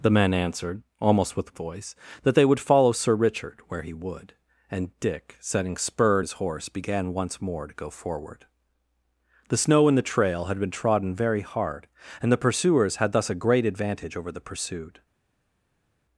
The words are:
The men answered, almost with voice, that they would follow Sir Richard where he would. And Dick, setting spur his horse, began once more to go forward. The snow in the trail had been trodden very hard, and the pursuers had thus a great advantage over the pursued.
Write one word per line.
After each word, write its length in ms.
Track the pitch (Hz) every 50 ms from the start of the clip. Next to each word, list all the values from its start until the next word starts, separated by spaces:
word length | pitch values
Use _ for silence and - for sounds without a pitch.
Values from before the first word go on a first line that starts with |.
The 80 | - 110
men 240 | 107 107 101 92 92
answered, 480 | 90 90 87 - - - 87 90 107 - _ _ _
almost 360 | 107 107 104 101 92 - -
with 220 | 98 - - _
voice, 420 | - 85 82 82 101 - - - _ - - - - -
that 120 | 135 123
they 100 | 156 143
would 160 | 135 139 135
follow 320 | - - 143 139 131 123 117
Sir 220 | - - 123 113
Richard 460 | 107 113 110 - - - - - - -
where 140 | _ - 82
he 120 | 78 87 82
would. 400 | 80 87 92 85 - 95 - _ _ _ _ _ _ _ _
And 260 | 104 98 92 90 _ _
Dick, 380 | - 107 80 73 _ - - _
setting 380 | - - - 104 92 92 87
spur 460 | - - - _ - 117 107 101 98
his 140 | 90 80 -
horse, 340 | - 98 87 78 73 -
began 460 | - _ 98 90 - 101 101 92 90 87
once 260 | 95 92 87 - -
more 280 | 98 92 87 78 73
to 60 | 71 -
go 160 | - 73 76
forward. 560 | - - - 85 82 73 76 - - _ - _ _ _ _ _ _ _ _ _ _ _ _ _ _ _ _ _ _ _ _ _
The 80 | 123
snow 300 | 113 - 151 151 151 151
in 80 | 147 139
the 60 | 127
trail 440 | 120 - - 123 104 92 87 87 87
had 140 | 92 98 98
been 100 | 101 92
trodden 440 | - - - 117 107 104 95 95 92
very 280 | 92 117 113 110 104
hard, 460 | 92 - - 117 101 78 71 71 - _ _ _ - - - -
and 100 | - -
the 60 | 143
pursuers 580 | 143 - 123 113 - - 185 170 135 104 95 -
had 160 | - 110 104
thus 180 | 104 117 107 -
a 60 | 98
great 300 | 87 - 113 123 127 117
advantage 500 | 107 92 95 104 104 101 - - 80 -
over 160 | 90 82 87
the 80 | 85 90
pursued. 600 | _ - 98 - - - 92 85 80 78 _ - _ _ _ _ _ _ _ _ _ _ _ _ _ _ _ _ _ _ _ _ _ _ _